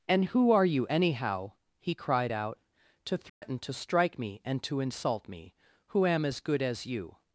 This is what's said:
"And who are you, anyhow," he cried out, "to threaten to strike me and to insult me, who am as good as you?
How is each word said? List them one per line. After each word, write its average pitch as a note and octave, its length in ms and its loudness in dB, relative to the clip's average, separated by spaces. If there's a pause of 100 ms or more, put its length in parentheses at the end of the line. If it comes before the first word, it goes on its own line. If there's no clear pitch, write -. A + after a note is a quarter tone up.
"And F#3+ 220 4
who B3 200 4
are G3+ 160 8
you, C#3 220 2
anyhow," B2 640 0 (300)
he F3 120 -4
cried B2 380 0
out, A2 300 -4 (460)
"to F3+ 120 -2
threaten - 400 -10
to - 160 -8
strike F3 460 0
me G#2 260 -6
and C3 160 -2
to C#3 180 -4
insult B2+ 480 -4
me, F2+ 280 -16 (320)
who F#3+ 180 2
am E3 180 2
as C#3 160 -4
good C#3+ 240 -2
as B2 240 -4
you? G#2+ 300 -6 (200)